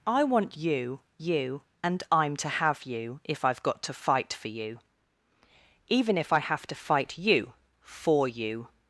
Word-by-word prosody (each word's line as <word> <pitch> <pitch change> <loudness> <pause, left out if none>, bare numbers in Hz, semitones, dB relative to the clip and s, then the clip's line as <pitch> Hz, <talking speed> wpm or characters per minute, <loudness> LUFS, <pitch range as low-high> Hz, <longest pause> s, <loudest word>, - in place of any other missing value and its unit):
I 250 +6 +4
want 230 - +2
you 140 -5 -2 0.2
you 145 -5 -1 0.2
and 180 +1 0
I'm 150 -2 +4
to 150 - -3
have 150 -1 +2
you, 120 +2 -8
if 150 -3 -4
I've 130 -2 +2
got - - -1
to - - -4
fight - - +1
for - - -8
you. 110 +1 -8 1.1
Even 225 -4 +4
if 160 0 -1
I 155 - +8
have 155 0 -2
to - - -7
fight 145 -2 0
you 205 +6 +4 0.3
for 145 -6 +2
you." 115 0 -6
150 Hz, 170 wpm, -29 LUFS, 125-170 Hz, 1.1 s, I